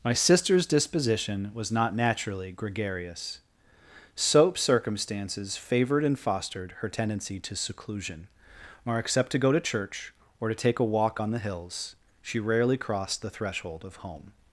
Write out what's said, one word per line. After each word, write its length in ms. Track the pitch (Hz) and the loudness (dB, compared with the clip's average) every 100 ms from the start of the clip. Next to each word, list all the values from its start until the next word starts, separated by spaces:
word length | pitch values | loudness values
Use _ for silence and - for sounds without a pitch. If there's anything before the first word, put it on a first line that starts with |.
My 100 | 120 | 2
sister's 520 | 120 - 175 - 185 | 2 6 6 8 4
disposition 840 | 170 151 - 165 123 107 - 101 101 | 6 2 2 0 2 0 0 -4 -4
was 180 | 113 104 | -6 -2
not 240 | 113 113 | 2 2
naturally 560 | 104 120 110 - 98 92 | 2 2 2 -2 -6 -8
gregarious; 880 | 90 107 98 101 92 87 85 - - _ _ _ _ - - - | -6 -6 -4 -4 -4 -6 -8 -10 -12 _ _ _ _ -20 -20 -18
soap 420 | - - 151 170 - | -2 6 8 6 4
circumstances 1000 | - 120 - 104 - 104 98 - 98 - | 2 2 2 -4 -4 -4 -4 -6 -6 -10
favored 460 | - 123 127 143 | 0 2 4 2
and 140 | 147 139 | 2 0
fostered 560 | - 95 - 98 92 - | 0 -2 -4 -8 -10 -8
her 100 | 107 | -6
tendency 500 | - 110 104 - 98 | -2 -2 -2 -6 -10
to 160 | - | -8
seclusion; 720 | 101 - - - 104 92 82 90 _ - - - - | -6 -6 -8 -8 -8 -8 -12 -16 _ -20 -20 -20 -10
or 140 | 120 117 | -4 -2
except 340 | - 131 127 | 0 0 2
to 40 | 139 | 2
go 140 | 135 | 4
to 80 | 156 | 2
church, 520 | - 110 98 - - _ _ _ | 0 -4 -4 -10 -14 _ _ _
or 100 | 110 | -4
to 60 | |
take 240 | 110 120 117 | 2 2 4
a 40 | |
walk 380 | 117 107 110 - | 2 4 2 0
on 140 | 107 | -2
the 60 | 113 | -2
hills, 560 | 101 90 87 - - - _ _ | -4 -6 -8 -10 -12 -14 _ _
she 160 | - 117 | -4 -2
rarely 380 | 107 113 120 131 | 2 4 4 2
crossed 460 | - 101 95 - | 0 -2 -2 -6
the 80 | 104 | -6
threshold 520 | - 104 87 90 80 | -4 -4 -4 -8 -10
of 140 | 95 - | -12 -12
home. 340 | 95 76 98 _ _ | -12 -12 -18 _ _